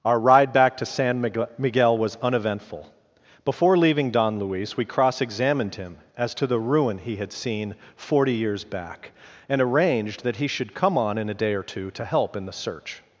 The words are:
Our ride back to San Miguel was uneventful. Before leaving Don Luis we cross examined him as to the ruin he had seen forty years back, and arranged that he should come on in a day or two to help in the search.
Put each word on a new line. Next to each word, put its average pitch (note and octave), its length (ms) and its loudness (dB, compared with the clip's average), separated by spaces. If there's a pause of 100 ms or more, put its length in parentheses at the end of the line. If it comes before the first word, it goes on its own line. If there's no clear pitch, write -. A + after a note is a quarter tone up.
Our A#2 160 2
ride C3 320 8
back C3 260 4
to A#2 80 -4
San B2 360 -2 (380)
Miguel B2 360 4
was A2 280 -2
uneventful. G#2+ 680 -4 (540)
Before F3+ 320 4
leaving D3+ 320 4
Don A2 300 2
Luis G2 360 -4
we B2+ 80 -2
cross C3 380 0
examined A#2+ 540 -2
him F2+ 220 -12 (200)
as A#2+ 180 -4
to C#3 120 -2
the B2 120 0
ruin A#2+ 380 0
he G2 200 -8
had G2+ 140 -8
seen G#2+ 440 -6 (200)
forty C3+ 380 0
years A2 300 -4
back, F2 480 -12 (360)
and C3+ 140 0
arranged B2+ 640 0
that A#2 140 -2
he C#3+ 100 -2
should - 260 -6
come F#3 240 0
on G#2+ 220 0
in G#2+ 100 -4
a G#2 60 -4
day G#2+ 180 0
or G2 80 -2
two F#2+ 300 -10
to A#2 140 -10
help A2+ 300 -2
in F#2+ 120 -8
the F#2+ 40 -10
search. - 520 -10 (160)